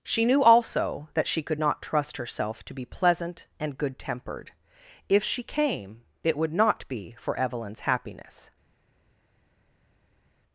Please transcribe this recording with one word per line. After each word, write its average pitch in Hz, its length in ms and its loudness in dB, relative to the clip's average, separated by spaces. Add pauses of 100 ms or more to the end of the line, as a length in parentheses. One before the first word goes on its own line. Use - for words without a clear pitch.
She - 220 0
knew 262 180 4
also 151 720 4
that - 140 0
she - 160 0
could 151 180 -2
not 151 240 0
trust - 340 -2
herself 113 480 -4
to 135 100 -12
be 127 100 -6
pleasant 175 640 0 (140)
and 147 180 -4
good 135 200 -2
tempered. 104 540 -8 (560)
If 202 140 4
she - 200 -4
came, 120 600 -4 (200)
it 160 140 2
would 151 160 -2
not 208 360 2
be 107 260 -6
for - 220 -4
Evelyn's 117 440 -4
happiness. - 720 -6 (2000)